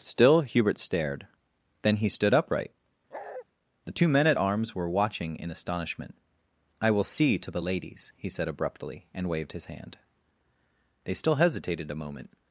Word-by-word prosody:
Still 150 +8 +6
Hubert 120 -6 +1
stared; 70 -4 -1 0.6
then 105 0 +4
he 105 0 0
stood 105 +1 +2
upright. 160 - +1 1.1
The - - -10
two 170 - +3
men 145 +1 +5
at 150 - +4
arms 105 +3 -1
were 85 -2 -3
watching 95 -4 -2
in 85 - -9
astonishment. 85 0 -7 0.7
"I 110 - +4
will 105 -2 +2
see 155 -2 +3
to - - -7
the 90 - -5
ladies," 90 +1 -6
he - - -9
said - - -4
abruptly, - - -7
and 90 -1 -5
waved 80 -2 -4
his - - -10
hand. - - -15 1.1
They 95 - -4
still 155 +9 +3
hesitated 90 - 0
a 75 +1 -7
moment. 70 -3 -12
100 Hz, 165 wpm, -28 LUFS, 85-120 Hz, 1.1 s, Still